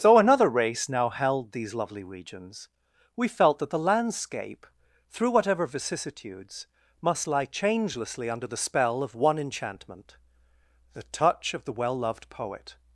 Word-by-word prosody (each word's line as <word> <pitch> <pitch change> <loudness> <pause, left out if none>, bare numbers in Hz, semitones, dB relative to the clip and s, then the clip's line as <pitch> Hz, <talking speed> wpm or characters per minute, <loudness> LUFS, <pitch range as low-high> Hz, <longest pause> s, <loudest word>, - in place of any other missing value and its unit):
"So 220 +2 +10
another 230 +1 +8
race 115 +2 0
now 125 -2 +1
held 135 -2 -1
these 115 -1 -8
lovely 105 -3 -6
regions, 90 +1 -15 0.5
we 245 +1 0
felt 200 -10 +4
that 150 - -4
the 165 - -1
landscape, 210 +7 -1 0.5
through 235 +2 0
whatever 195 -7 +3
vicissitudes, 95 - -8 0.4
must 170 0 0
lie 140 -2 +1
changelessly 195 - -2
under 115 +2 -5
the 120 -1 -9
spell 130 0 +1
of 140 - -8
one 155 +7 +3
enchantment, 140 - -9 0.8
the - - -12
touch - - +1
of - - -9
the - - -6
well 120 +2 -2
loved 115 -3 -5
poet. - - -11
135 Hz, 150 wpm, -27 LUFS, 115-190 Hz, 0.8 s, So